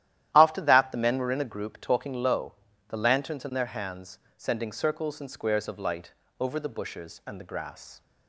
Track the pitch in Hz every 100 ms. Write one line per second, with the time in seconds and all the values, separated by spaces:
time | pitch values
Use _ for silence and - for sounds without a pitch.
0 | _ _ _ 151 156 185 143 131 131 120
1 | 117 131 123 135 131 107 104 - - 123
2 | 139 127 127 104 69 _ _ _ _ 110
3 | 113 135 143 147 135 131 120 113 98 92
4 | 92 - _ _ - 117 110 - 156 151
5 | 156 143 139 - 113 107 101 98 95 85
6 | - _ _ _ 127 151 147 113 98 92
7 | 85 - - 98 87 90 78 76 - -
8 | _ _